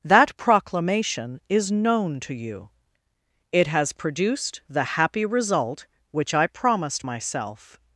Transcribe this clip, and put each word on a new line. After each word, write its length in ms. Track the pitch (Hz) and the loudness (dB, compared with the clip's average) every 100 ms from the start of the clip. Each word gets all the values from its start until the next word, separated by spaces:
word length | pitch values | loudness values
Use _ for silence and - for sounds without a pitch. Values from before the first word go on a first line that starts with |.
That 320 | 151 208 294 | 6 6 6
proclamation 1040 | - - 208 - 180 175 208 220 - 117 131 _ | 2 4 4 2 -4 -2 -2 -2 -6 -8 -12 _
is 240 | 208 196 | -2 0
known 480 | 208 226 233 185 139 | 0 2 2 -2 -6
to 120 | - | -8
you. 360 | 127 113 101 104 _ _ _ _ _ _ _ _ | -8 -8 -10 -14 _ _ _ _ _ _ _ _
It 160 | 175 160 | 2 4
has 260 | 156 147 | 2 0
produced 680 | - 160 143 202 277 - - _ | -4 -6 -2 -2 -2 -6 -10 _
the 160 | 143 | -4
happy 440 | 127 - 160 214 | -2 0 0 0
result 640 | 214 247 208 175 117 - - _ _ | -2 -2 0 0 0 -6 -16 _ _
which 220 | 151 143 | -4 0
I 140 | 151 165 | 0 0
promised 580 | - 254 214 151 - | 0 0 0 -2 -6
myself. 800 | 131 117 - 139 104 107 - - _ | -8 -8 -6 -6 -6 -10 -20 -20 _